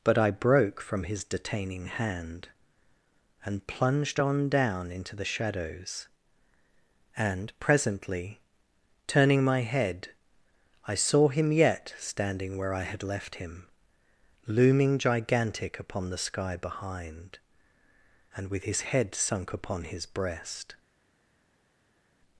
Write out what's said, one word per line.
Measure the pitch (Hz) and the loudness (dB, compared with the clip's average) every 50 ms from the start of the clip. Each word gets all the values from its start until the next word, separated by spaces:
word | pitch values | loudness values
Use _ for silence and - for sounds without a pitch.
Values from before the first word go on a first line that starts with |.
| _ | _
But | 117 110 | 4 4
I | 120 110 104 | 6 4 4
broke | 98 - - 123 135 143 110 98 - - | 2 2 4 6 6 6 6 4 0 -8
from | - - 110 98 87 | -8 -6 -4 -4 -4
his | 90 107 95 - | -4 -6 -8 -6
detaining | _ - 90 - - - 107 98 95 92 90 90 | _ -6 -6 -4 -4 -4 -4 -4 -6 -8 -8 -10
hand, | 92 - - 117 107 92 87 82 82 82 87 - - _ _ _ _ _ _ _ _ _ _ _ _ _ _ _ _ _ _ - | -8 -6 -4 -2 -2 -2 -4 -8 -10 -12 -14 -16 -20 _ _ _ _ _ _ _ _ _ _ _ _ _ _ _ _ _ _ -6
and | 104 101 101 _ | -4 -4 -4 _
plunged | - - - 135 127 135 147 147 - - - | -10 -2 2 2 2 4 2 0 0 0 0
on | 139 139 139 143 143 139 | 0 2 2 0 0 2
down | 143 139 131 113 95 92 90 87 | 2 2 2 2 0 -2 -6 -6
into | 90 92 92 - - | -8 -8 -10 -10 -8
the | 101 95 | -8 -6
shadows. | - - - 117 107 95 95 85 78 78 85 92 - - - - _ _ _ _ _ _ _ _ _ _ _ _ _ _ _ _ _ _ _ _ _ _ | -6 -4 -2 -2 -2 -2 -4 -6 -6 -8 -12 -12 -12 -12 -12 -14 _ _ _ _ _ _ _ _ _ _ _ _ _ _ _ _ _ _ _ _ _ _
And, | - 110 101 92 92 101 117 _ _ | -2 -2 0 0 -2 -6 -10 _ _
presently, | - - 147 139 - 113 101 98 - - 95 90 87 98 110 _ _ _ _ _ _ _ _ _ _ _ _ _ _ | 2 4 4 4 4 0 -2 -4 -4 -6 -6 -6 -6 -10 -14 _ _ _ _ _ _ _ _ _ _ _ _ _ _
turning | - - 147 139 139 139 135 135 | 2 4 6 6 8 6 6 4
my | 131 131 127 | 4 2 2
head, | 120 110 127 139 117 95 90 92 - - - _ _ _ _ _ _ _ _ _ _ _ _ _ _ | 0 0 0 0 0 0 -2 -6 -12 -18 -20 _ _ _ _ _ _ _ _ _ _ _ _ _ _
I | - 104 | -6 -2
saw | - - - - 147 151 | 0 0 4 6 6 6
him | 143 127 160 156 151 | 6 4 2 2 2
yet | 151 160 160 127 95 - - - - - | 6 6 6 6 4 0 -8 -16 -16 -12
standing | - - - - 101 98 98 92 95 95 98 | -12 -8 -4 -2 -2 -2 -2 -4 -6 -6 -4
where | 95 95 95 95 | -4 -2 -2 -2
I | 95 92 | -2 -4
had | 90 101 98 104 | -6 -6 -8 -6
left | 95 101 101 - - - | -6 -6 -6 -6 -10 -12
him, | - 92 82 87 90 90 _ _ _ _ _ _ _ _ _ _ _ _ _ _ _ _ | -10 -10 -12 -12 -16 -18 _ _ _ _ _ _ _ _ _ _ _ _ _ _ _ _
looming | 117 107 117 127 131 135 139 139 135 139 | 0 4 6 8 8 8 6 4 4 2
gigantic | 131 - 131 120 117 110 - 127 120 117 110 - - 101 87 - | 2 2 2 2 2 2 2 2 2 2 0 -2 -6 -8 -8 -8
upon | - 92 - - 101 90 92 | -12 -14 -8 -6 -4 -4 -4
the | 90 | -4
sky | 90 - - - 104 95 92 90 | -4 -6 -6 -4 -4 -4 -4 -6
behind, | 85 - 87 - - 101 95 92 90 85 82 78 80 92 95 - - _ _ _ _ _ _ _ _ _ _ _ _ _ _ _ _ _ _ - | -6 -6 -8 -8 -8 -8 -8 -8 -8 -10 -12 -14 -16 -16 -18 -20 -20 _ _ _ _ _ _ _ _ _ _ _ _ _ _ _ _ _ _ -10
and | - 98 95 | -10 -6 -4
with | 98 95 - | -4 -4 -2
his | 110 98 - | -2 -4 -2
head | - - - 135 113 95 - | -2 2 2 2 2 2 -2
sunk | - - - - 98 92 - - | -4 -2 0 0 -2 -2 -6 -8
upon | 98 - - 104 87 82 | -8 -4 -6 -6 -6 -4
his | - - 85 - | -8 -8 -10 -10
breast. | - - 101 95 90 85 80 - - - - - - - _ _ _ _ _ _ _ _ _ _ _ _ _ _ _ _ _ _ _ _ _ _ _ _ _ _ _ _ _ _ _ _ | -8 -4 -2 -2 -2 -4 -6 -10 -12 -12 -12 -14 -16 -18 _ _ _ _ _ _ _ _ _ _ _ _ _ _ _ _ _ _ _ _ _ _ _ _ _ _ _ _ _ _ _ _